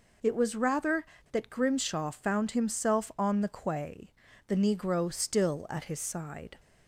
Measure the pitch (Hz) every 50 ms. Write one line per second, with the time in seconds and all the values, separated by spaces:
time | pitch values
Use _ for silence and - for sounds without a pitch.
0 | _ _ _ _ - 226 - 233 240 226 226 220 240 254 269 294 - 311 320 320
1 | 311 - - - _ _ - 220 220 _ - 233 254 269 269 262 - - - 156
2 | 156 151 - - - 202 202 208 220 220 - 240 233 214 - - - 226 214 220
3 | 220 - - - 196 202 202 202 202 - - - - 185 160 147 147 - - -
4 | - - _ _ _ - - - _ - 202 185 202 208 208 185 - 185 180 175
5 | 170 175 160 - - - - 214 190 170 147 151 - - - 160 - - 160 -
6 | - - - 175 160 147 147 - - - - - _ _ _ _ _